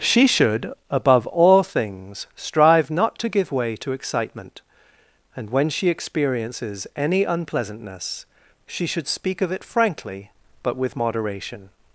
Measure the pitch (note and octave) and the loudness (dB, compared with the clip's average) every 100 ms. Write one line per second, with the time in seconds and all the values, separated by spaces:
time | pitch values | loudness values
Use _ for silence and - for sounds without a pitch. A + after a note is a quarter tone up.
0 | - A#3 B3+ - B2 G#2+ - - _ C#3 | 2 4 4 6 2 2 -4 -12 _ 2
1 | C#3 B2+ - E3+ F3 F#3+ F#3 C#3 A2 F#2+ | 6 6 4 4 6 6 4 -2 -2 -6
2 | F#2+ G#2 - - - D#3 D#3 E3 C#3 D#3 | -14 -14 -16 -14 -4 4 6 6 2 0
3 | A3 - A#3 G3 F3+ C3+ A#2 A2 - C3 | -2 -2 -2 -2 0 -2 -2 -4 -6 -8
4 | - B2+ A2+ - F#2+ - _ _ _ _ | -4 -4 -4 -8 -14 -20 _ _ _ _
5 | _ _ _ - G#2+ B2+ D3+ - F#3 E3+ | _ _ _ -12 -2 0 0 0 0 -2
6 | - D#3 C#3+ B2 A2+ - A2 G2+ - - | -4 -2 0 0 -4 -6 -8 -8 -12 -4
7 | D3 F#3 F#3+ F3 E3 C#3+ G#2 G#2+ G#2+ F#2 | 0 0 0 -2 -2 -4 -4 -8 -12 -12
8 | - - - _ _ _ - - E3+ F3+ | -12 -12 -16 _ _ _ -16 -6 -4 -4
9 | C#3+ - F#3 F#3 F3 F#3 - A#3 A3 - | -6 -6 -6 -4 -4 -4 -4 0 0 -2
10 | G#2+ G2 G2+ _ _ _ B2+ B2+ B2+ B2+ | -10 -10 -12 _ _ _ -4 -2 -4 0
11 | A#2 A2+ G#2+ G2 - A2 F#2+ _ _ | -2 0 -4 -6 -10 -14 -16 _ _